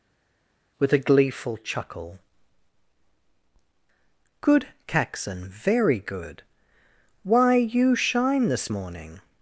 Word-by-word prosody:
with 140 +1 0
a 145 - +6
gleeful 135 -4 +1
chuckle. 95 -4 -9 2.2
"Good, 290 0 +3 0.2
Caxon, 90 -2 -3
very 135 - 0
good! 90 -5 -11 0.8
why, 250 +5 +4
you 245 +1 +2
shine 250 +1 +1
this 110 - -3
morning." 85 -4 -10
135 Hz, 85 wpm, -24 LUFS, -, 2.2 s, a